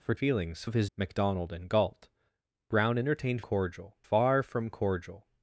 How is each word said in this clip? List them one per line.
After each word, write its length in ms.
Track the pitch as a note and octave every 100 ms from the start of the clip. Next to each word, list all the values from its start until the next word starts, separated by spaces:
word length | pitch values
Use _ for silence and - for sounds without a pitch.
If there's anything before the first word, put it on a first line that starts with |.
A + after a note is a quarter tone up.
For 140 | - A2+
feelings 480 | C#3 A#2+ E2 E2
of 80 | -
his 180 | A2+ G2+ -
Macdonald 560 | G2 - G2+ F#2+ E2+
and 160 | F2 F2+
Galt, 400 | G#2+ F#2+ - - _ _ _ _ _ _
Brown 280 | G#2+ A2+ A#2+
entertained 460 | C3+ D3+ B2+ A#2+
cordial 560 | - G2 F#2 D#2+ F2+ _
far 400 | _ G#2+ B2 C3+
from 300 | C3 B2 A2+
cordial. 560 | - G2+ F#2 F2 F#2+ _ _